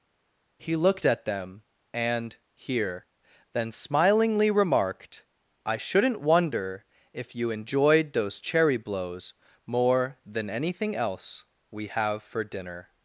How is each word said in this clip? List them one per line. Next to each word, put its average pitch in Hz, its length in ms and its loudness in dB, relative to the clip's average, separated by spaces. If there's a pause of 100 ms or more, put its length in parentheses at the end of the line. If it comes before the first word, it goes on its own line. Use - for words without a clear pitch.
(600)
He 160 160 -2
looked 180 300 2
at 120 180 2
them 98 380 -6 (280)
and 117 460 -2 (160)
here, 104 540 -4 (480)
then 113 160 -2
smilingly 214 800 2
remarked, 143 760 0 (400)
"I 110 120 0
shouldn't 220 440 0
wonder 127 640 0 (300)
if - 200 -10
you 117 140 0
enjoyed 139 640 2
those 101 260 0
cherry 160 380 2
blows 92 560 -6 (320)
more 127 580 0
than 104 280 -6
anything 175 440 -4
else 101 500 -6 (260)
we 107 160 -8
have 107 360 -2
for 110 220 -4
dinner." 90 460 -10 (140)